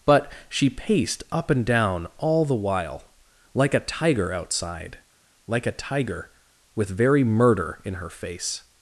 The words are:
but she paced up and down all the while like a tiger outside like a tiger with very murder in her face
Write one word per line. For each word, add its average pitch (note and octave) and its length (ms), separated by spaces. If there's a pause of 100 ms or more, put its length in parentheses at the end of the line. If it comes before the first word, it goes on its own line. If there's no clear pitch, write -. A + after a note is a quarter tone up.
but C#3+ 260 (180)
she - 200
paced - 640
up E3 180
and B2+ 160
down G#2 420 (100)
all D#3+ 280
the C#3 100
while F#2 480 (500)
like C3+ 200
a A#2+ 60
tiger A2+ 520
outside E2+ 680 (480)
like A#2 180
a A2 60
tiger G#2 600 (440)
with G#2 140
very B2+ 340
murder A2 600
in F#2+ 120
her F2+ 160
face - 540 (160)